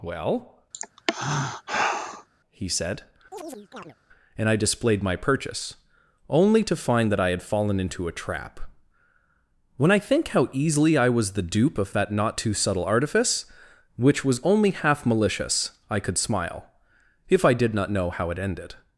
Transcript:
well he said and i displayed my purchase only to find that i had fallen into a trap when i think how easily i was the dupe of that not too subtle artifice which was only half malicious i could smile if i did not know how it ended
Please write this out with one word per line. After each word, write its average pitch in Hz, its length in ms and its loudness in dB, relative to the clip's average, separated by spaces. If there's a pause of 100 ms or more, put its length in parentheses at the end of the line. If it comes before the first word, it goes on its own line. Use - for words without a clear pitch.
well 117 600 -6 (1900)
he - 180 -8
said 90 340 -4 (1400)
and 110 100 0
i 110 80 4
displayed 107 460 0
my 92 140 -2
purchase - 600 -4 (540)
only 208 340 4
to 180 120 0
find 117 360 2
that 98 80 2
i 92 100 2
had 90 120 0
fallen 104 380 0
into 90 280 -4
a 82 40 -4
trap - 480 -8 (1200)
when 160 140 4
i 208 80 6
think 294 300 0
how 147 220 2
easily 151 440 2
i 123 140 4
was 110 240 0
the 101 80 -2
dupe 107 360 2
of 101 160 -2
that 101 180 0
not 104 260 -2
too 107 160 -2
subtle 95 300 -2
artifice 135 640 0 (500)
which 135 280 2
was 131 200 2
only 202 260 4
half 147 360 0
malicious 107 680 0 (180)
i 104 100 -2
could 95 180 -2
smile - 520 -4 (580)
if 185 160 4
i 143 100 6
did 117 200 2
not 98 180 -2
know 90 180 0
how 87 200 -4
it 85 100 -4
ended 90 360 -6 (220)